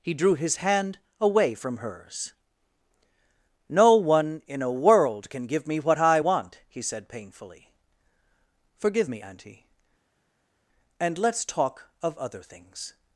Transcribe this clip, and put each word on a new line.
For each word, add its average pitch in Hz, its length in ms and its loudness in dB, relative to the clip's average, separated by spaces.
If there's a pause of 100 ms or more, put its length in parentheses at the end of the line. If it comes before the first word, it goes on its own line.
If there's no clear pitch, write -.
He 170 120 -6
drew 170 220 2
his 151 220 -4
hand 196 400 -2 (220)
away 202 340 2
from 123 240 -8
hers. - 560 -12 (1400)
"No 220 260 6
one 156 520 2
in 139 140 -8
a 127 100 -2
world 131 580 4
can 127 160 -10
give 143 220 -4
me 156 120 -4
what 151 200 0
I 160 200 4
want," 151 520 -2
he 127 120 -14
said 110 280 -10
painfully. 98 640 -18 (1040)
"Forgive 208 340 -2
me, 107 140 -12
auntie; 98 480 -20 (1300)
and 170 180 -2
let's 226 280 -2
talk - 440 -4 (140)
of 165 140 -4
other 113 260 -10
things." - 520 -18 (200)